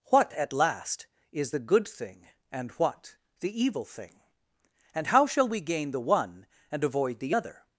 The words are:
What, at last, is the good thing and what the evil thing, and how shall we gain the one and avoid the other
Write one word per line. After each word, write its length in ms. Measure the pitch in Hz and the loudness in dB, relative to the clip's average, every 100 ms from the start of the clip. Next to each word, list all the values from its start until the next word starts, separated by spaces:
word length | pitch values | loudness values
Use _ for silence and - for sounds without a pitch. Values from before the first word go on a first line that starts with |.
What, 280 | _ 269 233 | _ 4 4
at 200 | 147 143 | -4 -4
last, 540 | 135 160 196 - - - _ _ | 2 2 0 -8 -10 -12 _ _
is 200 | 156 135 | -6 -4
the 100 | 147 | -4
good 280 | 113 208 208 | 2 2 2
thing 400 | - 107 92 - _ _ | -12 -12 -14 -20 _ _
and 200 | 127 123 | -10 -10
what 460 | - 160 - - _ _ _ | -2 -2 -2 -20 _ _ _
the 220 | 180 226 | -6 0
evil 240 | 254 160 107 | -2 -2 -8
thing, 360 | - 87 _ _ _ _ _ _ _ _ | -12 -16 _ _ _ _ _ _ _ _
and 140 | 160 151 | -6 4
how 180 | 247 285 | 4 4
shall 220 | 294 254 | 2 0
we 120 | 220 | -2
gain 320 | 151 165 147 | -4 -4 -2
the 80 | 131 | -4
one 460 | 123 190 101 90 95 _ _ | 2 2 2 -10 -20 _ _
and 120 | 151 | -2
avoid 360 | 143 135 131 113 | -2 0 -2 -4
the 160 | 135 | -2
other 320 | 220 170 - _ | -2 -4 -16 _